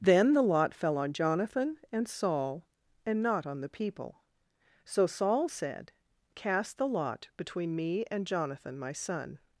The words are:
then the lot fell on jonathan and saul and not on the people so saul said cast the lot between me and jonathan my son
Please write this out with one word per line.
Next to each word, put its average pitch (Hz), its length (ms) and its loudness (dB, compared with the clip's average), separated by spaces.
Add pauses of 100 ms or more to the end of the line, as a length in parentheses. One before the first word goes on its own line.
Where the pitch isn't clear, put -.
then 190 320 8
the 285 80 6
lot 160 320 4
fell 156 240 0
on 143 160 -2
jonathan 214 640 0 (140)
and 226 160 -2
saul 147 580 -2 (400)
and 220 160 0
not 220 240 0
on 143 160 -6
the 135 80 -6
people - 540 -8 (600)
so - 220 2
saul 214 420 2
said - 440 -8 (420)
cast 202 460 -2
the 269 80 0
lot 156 500 -2
between 170 380 -4
me 165 340 -2
and 202 160 -4
jonathan 139 540 -4
my 135 140 -6
son 143 440 -6 (240)